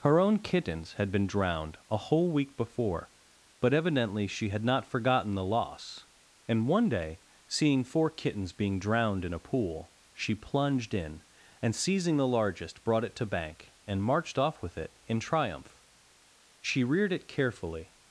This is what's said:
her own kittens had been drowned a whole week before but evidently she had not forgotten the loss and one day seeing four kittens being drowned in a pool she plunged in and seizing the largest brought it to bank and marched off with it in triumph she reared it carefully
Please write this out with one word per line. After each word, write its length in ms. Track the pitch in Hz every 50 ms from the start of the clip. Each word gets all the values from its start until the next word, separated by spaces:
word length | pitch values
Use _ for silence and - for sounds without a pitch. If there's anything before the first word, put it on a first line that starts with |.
her 180 | - 147 151 170
own 200 | 190 202 220 202
kittens 540 | 214 - - 180 - - 80 80 80 - -
had 180 | - 104 98
been 160 | 95 101 101
drowned 500 | 92 104 101 98 90 85 80 78 78 78 - - -
a 60 | 110
whole 340 | 104 - - 156 160 175 180
week 260 | 156 147 139 139 -
before 540 | - 117 - - - 120 104 85 82 82 - _ - - - _ _ _ _ _ _
but 120 | - 123
evidently 540 | 131 160 160 180 151 131 117 104 98 107 104
she 240 | 95 - - 113 101
had 140 | 98 107 110
not 240 | 120 131 131 -
forgotten 460 | - - 127 113 127 127 123 90 104 101
the 120 | 98 92
loss 640 | 95 110 117 95 71 - - - - - - - _ _ _ _ _ _ _ _
and 200 | - 117 113 110
one 220 | 127 170 220 240 196
day 300 | 120 92 82 78 80 - _ _ - - _
seeing 380 | - - - 156 147 139 131 123
four 260 | - - 160 160 156
kittens 420 | - - - 143 - 104 95 87
being 280 | - - 104 98 98 95
drowned 440 | 90 104 110 117 117 107 98 95 87
in 100 | 87 85
a 40 |
pool 540 | 82 - - - 131 110 87 80 80 85 - _ _ _ _
she 220 | _ - - - 107
plunged 600 | 101 - - - 139 143 143 139 127 113 - -
in 260 | 98 82 76 78 85 - _ - - - - - -
and 140 | - 117 107
seizing 420 | - - 175 190 196 170 175 156
the 80 | 143 135
largest 580 | 127 123 113 107 101 90 - 85 82 - - _
brought 200 | 113 110 113 117
it 120 | 98 -
to 100 | - 123
bank 480 | 98 101 90 80 78 80 - - - - - -
and 180 | - 101 98 101
marched 360 | 117 139 170 165 - - 135
off 200 | 135 156 - -
with 160 | - 85 -
it 220 | 87 80 - - - -
in 140 | - 113 113
triumph 640 | - - 160 160 143 107 80 69 - - - - - _ _ _ _ _ _ _ _ _ _ _ _ _ - _
she 240 | - - - 139 123
reared 300 | 120 147 190 208 196 180
it 140 | 147 -
carefully 680 | - - - 135 123 104 - - 82 82 80 80 - - - - -